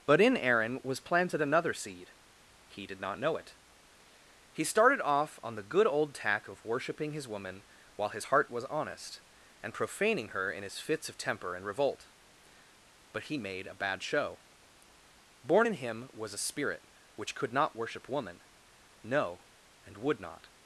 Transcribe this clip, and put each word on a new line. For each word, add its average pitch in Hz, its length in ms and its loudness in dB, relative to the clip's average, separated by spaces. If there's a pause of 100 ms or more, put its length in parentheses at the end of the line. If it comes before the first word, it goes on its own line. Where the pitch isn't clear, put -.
But 151 160 8
in 254 140 8
Aaron 123 480 4
was 131 160 -2
planted 175 420 2
another 156 320 4
seed. 90 380 -10 (560)
He 98 200 -12
did 95 120 -10
not 98 200 -4
know 139 180 0
it. - 200 -12 (960)
He 156 100 -4
started 226 380 6
off 143 420 2
on 117 120 -6
the 104 140 -10
good - 180 6
old 147 280 2
tack 107 320 0
of 98 180 -16
worshipping 147 480 -4
his 147 140 -8
woman 98 360 -8 (320)
while 104 140 -2
his 107 160 -6
heart 139 260 4
was 117 160 -4
honest, - 560 -6 (400)
and 117 120 -8
profaning 151 560 -2
her 98 220 -2
in 95 120 -8
his - 160 -10
fits - 300 -2
of - 80 -16
temper 101 360 -4
and 92 120 -8
revolt. 110 440 -2 (1000)
But 110 120 -6
he 151 140 -4
made 98 300 -6
a - 60 -14
bad 98 280 -2
show. 107 380 -2 (1040)
Born 190 240 6
in 226 100 2
him 123 380 -6
was 107 200 -8
a 101 60 -8
spirit 110 460 -4 (300)
which - 200 -8
could 117 180 -4
not 143 220 2
worship 113 320 -8
woman: 107 360 -6 (600)
no, 110 400 -2 (420)
and 95 120 -18
would 127 240 0
not. 80 280 -14 (160)